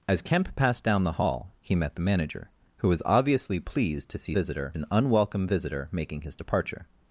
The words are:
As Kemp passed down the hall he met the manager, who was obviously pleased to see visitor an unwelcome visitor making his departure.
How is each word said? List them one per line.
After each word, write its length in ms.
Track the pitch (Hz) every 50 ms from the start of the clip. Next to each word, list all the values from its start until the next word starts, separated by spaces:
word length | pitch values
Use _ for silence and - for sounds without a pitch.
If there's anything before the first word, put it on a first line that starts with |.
| _
As 140 | - 98 87
Kemp 340 | - - 165 180 190 - -
passed 280 | - 135 127 120 - -
down 200 | 113 104 98 92
the 100 | 85 85
hall 380 | - - 90 64 60 - - _ _
he 140 | _ - 95
met 200 | 87 80 73 -
the 60 | -
manager, 480 | 85 98 101 90 78 73 - - - - _ _ _ _ _
who 100 | _ -
was 160 | 95 87 80 -
obviously 540 | - 98 120 135 143 139 127 - - 98 85
pleased 500 | - - - 151 120 82 76 71 - -
to 80 | -
see 180 | - - -
visitor 420 | 80 101 85 - 71 73 69 69 76
an 120 | 80 73 -
unwelcome 560 | 98 107 131 135 113 107 104 - - 101 95
visitor 420 | 90 101 87 87 90 71 69 69 -
making 300 | - 85 78 - 78 73
his 120 | 71 73 -
departure. 520 | - - - 104 95 - - - - - _ _ _ _ _